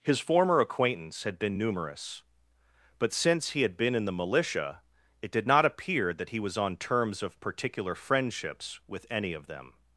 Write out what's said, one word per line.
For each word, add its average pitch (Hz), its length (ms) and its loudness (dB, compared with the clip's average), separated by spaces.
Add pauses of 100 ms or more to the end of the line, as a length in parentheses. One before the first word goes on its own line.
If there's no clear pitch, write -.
His 139 160 2
former 175 400 6
acquaintance 123 640 0
had 98 140 -4
been 101 220 0
numerous; 90 640 -4 (760)
but 117 140 2
since 170 380 2
he 139 140 2
had 95 120 0
been 123 200 2
in 107 100 0
the 98 60 0
militia, 87 720 -2 (400)
it 104 100 -10
did 113 180 -2
not 147 180 6
appear 123 480 -2
that 90 160 -8
he 117 100 -6
was 101 180 -4
on 98 200 -2
terms 113 460 -2
of - 160 -8
particular 92 560 -6
friendships - 920 -4
with 98 220 -10
any 101 240 -4
of 73 140 -12
them. 67 260 -14 (240)